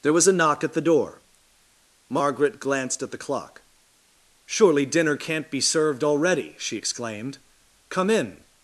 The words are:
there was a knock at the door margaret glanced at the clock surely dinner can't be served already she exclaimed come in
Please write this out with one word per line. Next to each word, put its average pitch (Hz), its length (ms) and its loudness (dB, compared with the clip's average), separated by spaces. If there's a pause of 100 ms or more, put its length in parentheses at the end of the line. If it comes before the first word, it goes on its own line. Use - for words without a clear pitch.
there 147 120 2
was 170 140 4
a 190 60 6
knock 160 300 2
at 147 100 -4
the 160 80 -2
door 139 400 0 (880)
margaret 139 500 0
glanced 135 440 -4
at 117 80 -10
the - 60 -12
clock 107 440 -10 (840)
surely 151 400 4
dinner 151 300 0
can't 156 360 -8
be 135 100 -4
served 156 420 0
already 147 540 0
she - 200 -8
exclaimed 113 640 -8 (520)
come 185 200 -2
in 147 340 -2 (200)